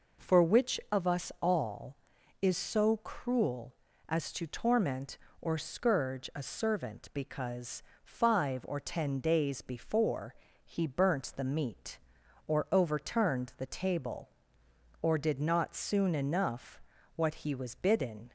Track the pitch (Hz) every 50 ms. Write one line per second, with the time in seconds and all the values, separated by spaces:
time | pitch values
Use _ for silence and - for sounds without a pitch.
0 | _ _ _ - - - 190 180 170 160 190 247 254 - - - - - - 196
1 | 170 180 175 156 - - - _ - 180 185 160 123 107 101 110 120 123 143 _
2 | _ _ _ _ _ _ _ _ - 190 180 - - - - 220 208 220 220 214
3 | _ - - - - 240 254 247 202 135 123 127 113 127 _ _ _ _ _ _
4 | _ - 160 165 - - - - 170 151 - - - 233 247 240 190 143 131 131
5 | 135 - - - - - - - - 165 160 156 - - - - - 240 214 165
6 | 135 131 131 127 - - _ - 135 - - - - 220 220 180 127 110 104 -
7 | - - _ 147 131 _ - - 127 123 123 123 123 - - - - - - _
8 | _ - - - 233 233 226 190 151 139 131 127 - - 143 143 - - - 175
9 | 151 139 139 135 120 156 165 160 147 139 135 - - - 123 120 - - - 226
10 | 226 151 117 110 98 117 - - - _ _ _ _ - - - 165 143 127 -
11 | 185 190 160 135 - - - - 135 131 139 160 147 120 101 - _ - - -
12 | - - _ _ _ _ - - _ - 156 151 - - - 190 180 147 151 147
13 | - - - 233 220 170 135 127 127 - - - 135 - - - - 190 180 165
14 | 127 123 101 - 110 _ _ _ _ _ _ _ _ _ _ _ _ - - _
15 | - 165 160 151 135 156 143 131 147 160 170 170 151 - - - - - 208 202
16 | 196 185 165 147 139 139 156 185 196 135 117 123 - - - - - - _ -
17 | _ _ _ - 160 156 - - - 151 139 123 131 120 - - - 185 220 190
18 | 143 117 110 107 113 123